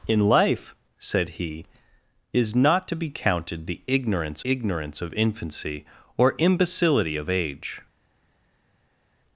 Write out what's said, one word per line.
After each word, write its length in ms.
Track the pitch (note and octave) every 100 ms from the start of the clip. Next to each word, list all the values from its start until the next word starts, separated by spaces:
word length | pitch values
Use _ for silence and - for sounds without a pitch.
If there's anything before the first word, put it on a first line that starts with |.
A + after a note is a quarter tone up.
| -
"In 200 | A2 G#2
life," 460 | C3+ G3 B2 - - _ _
said 400 | - G2 F2 -
he, 260 | E2+ D#2 - _ _ _ _ _ _
"is 220 | B2 A2
not 320 | A#2 C#3+ C#3 -
to 80 |
be 160 | D#3+ D#3+
counted 560 | - G#2 F2 E2 E2 D#2+
the 160 | F2
ignorance 580 | - C3+ B2 F#2 D#2 D#2
ignorance 600 | B2 C3 A2 E2+ D2 -
of 140 | E2+
infancy 720 | G#2 A2+ G#2 E2 - D#2+ D2 - - _ -
or 180 | B2+ -
imbecility 800 | E3+ F3 F3+ - E3 C3 E2+ D2+
of 140 | D2+
age. 520 | F#2 D#2+ C#2 - - - _ _ _ _ _ _ _ _ _ _ _ _ _ _